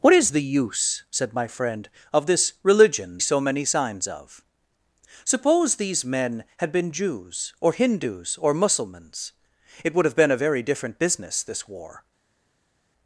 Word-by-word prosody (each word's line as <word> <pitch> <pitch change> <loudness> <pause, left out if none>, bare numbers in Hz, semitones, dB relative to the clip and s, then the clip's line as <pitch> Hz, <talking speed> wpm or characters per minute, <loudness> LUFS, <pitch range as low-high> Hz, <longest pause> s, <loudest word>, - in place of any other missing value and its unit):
'What 285 +6 +9
is 345 - +6
the 150 - +1
use,' 135 -5 -1
said - - -2
my 120 -1 -3
friend, 115 -3 -6 0.2
'of 150 -1 +2
this 180 0 +3
religion 195 - +5
so 140 +8 +2
many 140 +1 -2
signs 125 - -1
of? - - -14 0.8
Suppose 295 +3 +3
these 190 -9 -2
men 125 -3 -4
had 175 -3 -4
been 175 -1 -2
Jews 105 - -5
or 165 -1 +2
Hindus 170 - -2
or 150 -1 +2
Mussulmans, 95 - -2 0.5
it 165 - -2
would 180 -1 +2
have 155 - 0
been 155 -3 +5
a - - +2
very 145 -4 -1
different 130 -2 -5
business, 170 +1 -1
this - - -8
war. - - -17
145 Hz, 155 wpm, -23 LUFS, 120-180 Hz, 0.8 s, What